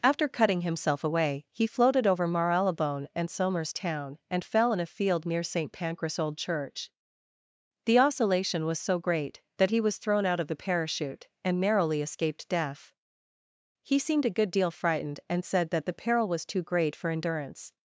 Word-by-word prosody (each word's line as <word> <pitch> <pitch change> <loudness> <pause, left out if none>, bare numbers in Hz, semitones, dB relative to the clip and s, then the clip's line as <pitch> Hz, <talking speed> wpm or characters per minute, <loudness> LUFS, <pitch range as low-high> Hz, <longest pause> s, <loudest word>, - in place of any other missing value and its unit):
After 290 +4 +5
cutting 215 -9 +3
himself 165 -4 -1
away, 155 -3 0
he 225 0 +1
floated 250 0 +4
over 180 -2 +3
Marylebone 170 -4 +1
and 170 0 -2
Somers 180 -4 -1
Town, 150 -6 -5
and 180 0 -1
fell 230 +2 +3
in 200 - -1
a 170 - -2
field 180 -2 -1
near 170 0 -1
Saint 170 -3 -3
Pancras 165 -2 -4
Old 155 -2 -2
Church. 155 -5 -4 1.0
The 235 +2 +7
oscillation 195 - +3
was 165 0 -1
so 185 -2 0
great, 170 -5 -2
that 190 -1 +5
he 225 +2 +3
was 215 -3 +1
thrown 205 -1 +1
out 180 -1 +1
of 165 - -2
the 160 - -3
Parachute, 160 -4 -3 0.2
and 180 -1 +1
narrowly 185 -6 +2
escaped 155 +1 -4
death. 155 -5 -3 0.9
He 275 0 +2
seemed 295 -1 +1
a 240 - +2
good 215 +2 +1
deal 185 -1 +1
frightened, 155 -4 -2
and 175 +1 -1
said 175 -4 +1
that 160 -3 -1
the 180 - -2
peril 235 +4 +1
was 170 -3 -2
too 185 - -3
great 165 -3 0
for 165 - -3
endurance. 160 -4 -4
175 Hz, 180 wpm, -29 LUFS, 160-195 Hz, 1.0 s, The